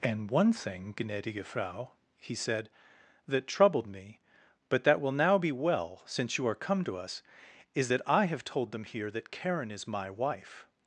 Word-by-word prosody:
"And 110 -5 -1
one 205 +4 +7
thing, 100 - -6
gnädige 105 -2 -5
Frau," - - -6 0.3
he - - -9
said, 110 -2 -2 0.6
"that 135 -1 0
troubled 200 - +5
me, 100 +2 -15 0.5
but 130 -1 +2
that 150 0 +7
will 135 -1 0
now 160 +8 +6
be 170 -5 +1
well, 125 - -1
since 125 -4 -1
you 130 - -1
are 110 - +2
come 190 - -1
to 95 - -4
us, 90 +1 -8 0.5
is 130 -2 +1
that 125 +1 +2
I 210 -1 +6
have 160 -8 -4
told 120 - -3
them 115 -2 -7
here 105 0 -6
that 115 +2 -8
Karen 170 -12 -3
is 100 +2 -9
my 100 -3 -5
wife. 95 - -5
120 Hz, 190 wpm, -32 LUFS, 105-150 Hz, 0.6 s, one